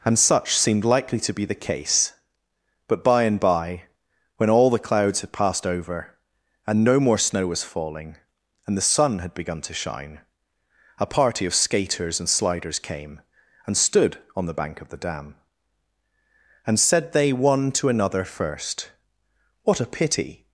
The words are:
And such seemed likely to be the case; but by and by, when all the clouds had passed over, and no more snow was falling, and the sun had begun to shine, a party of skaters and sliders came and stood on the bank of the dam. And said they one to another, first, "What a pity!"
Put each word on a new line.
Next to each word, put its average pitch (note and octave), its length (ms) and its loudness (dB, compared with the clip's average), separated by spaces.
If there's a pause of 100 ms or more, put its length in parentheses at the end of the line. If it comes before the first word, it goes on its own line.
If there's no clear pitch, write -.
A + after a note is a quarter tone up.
And A2+ 140 2
such - 400 2
seemed G#2+ 260 2
likely A#2+ 360 2
to - 140 -4
be G2+ 120 -4
the G2 100 -6
case; - 580 -2 (760)
but F#2+ 160 0
by A#2+ 200 6
and G#2+ 140 2
by, F2 440 0 (560)
when A2 100 2
all A#2+ 220 6
the A#2 160 0
clouds G2+ 340 2
had - 140 -12
passed G2 320 -2
over, F2 500 -6 (500)
and G#2+ 200 2
no C3+ 160 6
more A#2 160 4
snow F#2+ 300 0
was E2+ 160 -4
falling, D#2 520 -8 (500)
and G2+ 120 -2
the F#2+ 100 0
sun C#3 300 2
had F2 160 -8
begun E2 260 -8
to - 140 -12
shine, D2 480 -10 (760)
a G3+ 60 0
party B2 380 2
of F2 100 -2
skaters F#2+ 640 -2
and E2+ 120 -4
sliders F2 500 -2
came D2 400 -12 (460)
and G2+ 100 -4
stood - 420 2 (200)
on F#2 80 -2
the E2 80 -6
bank D2+ 260 -6
of - 80 -16
the - 100 -12
dam. D2 380 -8 (1300)
And A2 140 2
said - 320 2
they C#3+ 220 4
one C3+ 380 2
to C#3 180 0
another, G2 340 0
first, - 680 -8 (760)
"What G3 180 2
a A#2 40 0
pity!" E2 680 -4